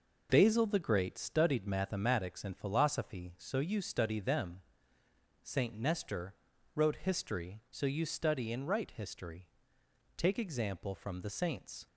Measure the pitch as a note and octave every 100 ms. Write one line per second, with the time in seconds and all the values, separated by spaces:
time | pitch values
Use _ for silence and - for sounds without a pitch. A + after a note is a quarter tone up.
0 | _ _ _ B2+ G#3+ A3 A3+ G#3 - G2+
1 | F#2 - - D#3 E3 B2+ G2 G2 G2 G2+
2 | A2 B2 F#2 - G2 - G2+ G#2+ D3 -
3 | - F#2+ F2+ - - C3 E3 G#3 - -
4 | A2 A2 G2+ D3+ F#2 F#2 _ _ _ _
5 | _ _ _ _ - - A#2+ G#2+ B2+ E3+
6 | - F#2+ F#2 - _ _ _ D3 D#3 D3
7 | - F#3 - F#2+ F2 G#2+ _ - C#3 C#3+
8 | D#3+ - D#3 D3 A2+ A#2+ C#3 A3 - -
9 | G#2 - F2 E2 - _ _ _ _ _
10 | _ - F3+ G#3 G3 B2+ G#2 F#2+ G2+ F#2+
11 | G2+ F2+ G2+ - F3 A2 - - -